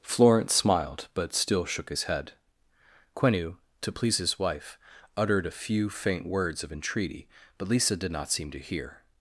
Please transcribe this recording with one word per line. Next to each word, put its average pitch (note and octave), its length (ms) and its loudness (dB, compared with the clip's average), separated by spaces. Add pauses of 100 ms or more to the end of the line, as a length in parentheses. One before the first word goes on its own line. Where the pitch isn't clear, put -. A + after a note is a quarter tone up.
Florent A#2 500 6
smiled, D#2+ 600 2
but F2 200 -4
still F#2 320 0
shook - 240 -8
his - 140 -4
head. C#2+ 300 -4 (800)
Quenu, F#2 420 2 (240)
to - 120 -4
please A2+ 260 0
his F2+ 200 -2
wife, - 400 -4 (380)
uttered G2+ 300 2
a F#2 40 -4
few G#2+ 380 -2
faint F#2 380 -2
words F2+ 360 -2
of D2+ 80 -10
entreaty; D#2+ 560 -6 (320)
but F#2+ 100 -6
Lisa A2+ 280 2
did E2+ 140 -4
not D#2 200 -4
seem D2 200 -4
to C#2 80 -10
hear. - 440 -8 (180)